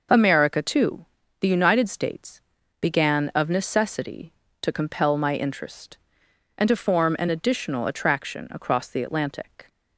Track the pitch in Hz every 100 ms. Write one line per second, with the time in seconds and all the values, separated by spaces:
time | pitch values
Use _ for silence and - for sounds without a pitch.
0 | _ 247 208 160 147 151 - 294 220 -
1 | - _ _ _ 190 180 175 226 214 -
2 | - - - - _ _ _ _ 165 160
3 | 151 147 147 151 156 180 - 220 214 -
4 | - - 160 _ _ _ - - 156 -
5 | 147 147 147 147 139 - - - - -
6 | _ _ _ _ _ - 214 233 - 175
7 | 165 160 175 160 - 262 - 131 117 -
8 | 165 143 - - - - - 123 - 131
9 | - 156 147 - - - - _ _